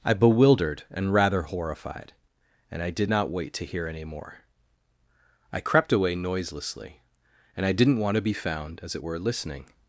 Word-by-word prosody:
I 115 - +3
bewildered 115 - +5
and 95 +1 -3
rather 100 -3 +4
horrified, 85 -4 -8 0.6
and 85 - -7
I 85 - -3
did 100 +5 -2
not 105 -4 +1
wait 85 -2 -6
to - - -5
hear 85 -3 -5
any 80 -1 -9
more. 75 -1 -13 1.1
I - - -4
crept - - +3
away 90 -2 +3
noiselessly, 90 -4 -6 0.6
and 95 - -2
I 95 - +3
didn't 125 +6 +4
want 105 0 0
to 110 - +2
be 110 -1 -1
found 80 -3 -6
as - - -5
it - - -8
were 85 0 -6
listening. 80 - -5
90 Hz, 175 wpm, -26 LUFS, 80-105 Hz, 1.1 s, bewildered